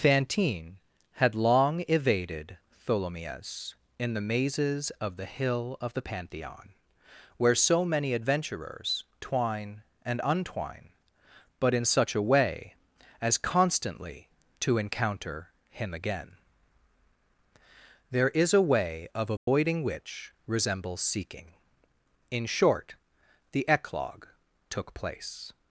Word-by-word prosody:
Fantine 135 - +3 0.4
had - - +4
long 130 +9 +4
evaded 90 - 0 0.3
Tholomyès 85 -7 -4 0.2
in 120 -1 -2
the 105 -1 -3
mazes 140 +4 0
of 105 -4 -4
the 95 +1 -9
hill 125 -1 -3
of 120 -1 -5
the 130 - -3
Pantheon, 90 -8 -10 0.7
where 120 0 +6
so 170 +7 +6
many 145 -7 0
adventurers 135 +6 -2
twine 105 -4 -3 0.2
and 120 0 -3
untwine, 165 +5 -3 0.7
but 125 -1 +4
in 120 -1 0
such 120 - +4
a 105 - +2
way 130 +5 +3 0.5
as 115 -2 +4
constantly 180 - 0 0.3
to 120 -3 +2
encounter 100 -7 -3 0.2
him - - -7
again. - - -5 1.8
There 125 +1 +3
is 165 +6 +4
a 195 -2 +7
way 85 -1 +1
of 110 -1 -3
avoiding 150 +9 +2
which - - -6 0.2
resembles 95 -5 -1
seeking. - - -2 0.8
In 120 -2 -2
short, - - +3 0.6
the - - -1
eclogue 65 - 0 0.5
took - - -6
place. - - -8
120 Hz, 110 wpm, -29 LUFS, 105-140 Hz, 1.8 s, a